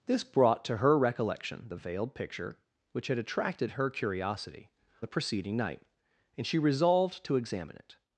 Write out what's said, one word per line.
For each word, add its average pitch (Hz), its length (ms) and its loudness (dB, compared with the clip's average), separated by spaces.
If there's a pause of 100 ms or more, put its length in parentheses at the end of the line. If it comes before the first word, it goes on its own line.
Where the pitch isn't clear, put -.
This 247 180 2
brought 120 420 4
to 117 120 -2
her 139 200 6
recollection 117 720 -2
the 87 60 -6
veiled 92 400 -6
picture, - 440 -8 (340)
which 123 160 -6
had 127 100 0
attracted - 540 -2
her 131 180 -2
curiosity, 98 800 -4 (300)
the 110 80 -10
preceding 101 480 -2
night, 101 260 -4 (560)
and 135 80 -6
she 170 120 0
resolved 170 680 4
to 143 120 0
examine 101 400 -4
it. - 200 -20 (220)